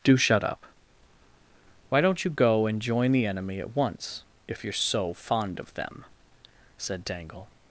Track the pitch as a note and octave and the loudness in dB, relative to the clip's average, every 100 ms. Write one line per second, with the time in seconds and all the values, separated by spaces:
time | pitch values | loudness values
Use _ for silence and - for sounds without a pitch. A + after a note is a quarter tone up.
0 | - C3 - G#2+ - - - _ _ _ | 6 6 6 2 2 -6 -14 _ _ _
1 | - _ _ _ _ _ - - _ C3+ | -20 _ _ _ _ _ -20 -20 _ 2
2 | F3+ F#3 F3+ D3 A#2+ A2 A2 G#2+ A#2 A#2 | 2 0 -4 4 4 4 2 0 -2 0
3 | B2+ C3 G#2+ F#2+ F#2+ F#2+ C#2+ B2+ B2+ - | 2 2 2 -2 -6 -6 -4 -2 -2 -4
4 | - - _ _ - A#2 G#2 - - A#2 | -14 -14 _ _ -12 -10 -8 -4 -2 -2
5 | F2+ F2 - A2+ G2+ F2 - - - - | -2 -6 -2 -2 -2 -8 -10 -10 -10 -12
6 | - - _ _ - _ - - - F#2 | -20 -20 _ _ -20 _ -20 -14 -10 -8
7 | F#2 F2+ D#2+ - - _ _ | -8 -10 -10 -16 -18 _ _